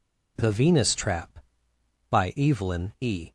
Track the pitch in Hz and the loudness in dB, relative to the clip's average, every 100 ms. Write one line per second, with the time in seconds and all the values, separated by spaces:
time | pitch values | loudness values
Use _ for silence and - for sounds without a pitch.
0 | _ _ _ - 113 104 151 165 104 - | _ _ _ -2 -2 2 4 4 2 -2
1 | - 87 - - _ _ _ _ _ _ | -4 -4 -8 -20 _ _ _ _ _ _
2 | _ 113 92 - 143 135 95 87 92 _ | _ 0 0 0 0 0 -2 -4 -6 _
3 | 123 95 82 | -6 -6 -8